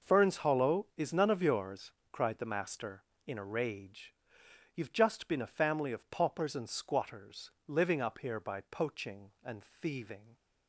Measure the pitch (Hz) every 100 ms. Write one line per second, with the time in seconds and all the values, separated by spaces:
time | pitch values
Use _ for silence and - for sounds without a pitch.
0 | - 190 196 - 151 131 131 180 - -
1 | 151 165 208 196 170 110 95 98 - _
2 | _ - 120 110 113 101 95 - 110 98
3 | _ _ - 113 98 113 123 101 98 104
4 | - _ _ - - - _ - 151 -
5 | 220 - - 151 110 - 156 156 143 110
6 | _ - 170 - 151 139 113 - - 139
7 | - 104 101 - - _ - 147 175 160
8 | 117 - 131 110 101 98 - - 156 -
9 | 123 98 101 _ 123 107 - _ 165 135
10 | 101 101 110 117 _ _